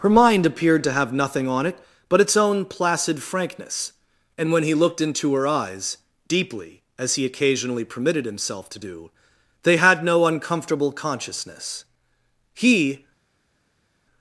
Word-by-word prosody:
Her 200 - +3
mind 220 -5 +7
appeared 160 -1 +2
to 145 - 0
have 140 -3 0
nothing 140 0 -1
on 130 +5 -1
it 180 - -5 0.3
but 185 - +5
its 205 - +5
own 205 -2 +3
placid 170 -5 -1
frankness, 185 +3 -5 0.4
and 160 0 -2
when 165 -1 +3
he 155 +1 +1
looked 170 +2 +1
into 150 -2 -1
her 135 0 0
eyes 100 -11 -3 0.3
(deeply, 160 - -4 0.2
as 130 0 0
he 135 - -1
occasionally 125 -3 -1
permitted 140 +5 -2
himself 100 -3 -6
to 110 - -13
do), 90 -6 -15 0.5
they 170 +1 +6
had 175 -1 +6
no 170 -1 +4
uncomfortable 160 -2 -2
consciousness. - - -7 0.7
He 150 - +3
155 Hz, 145 wpm, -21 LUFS, 130-175 Hz, 0.7 s, mind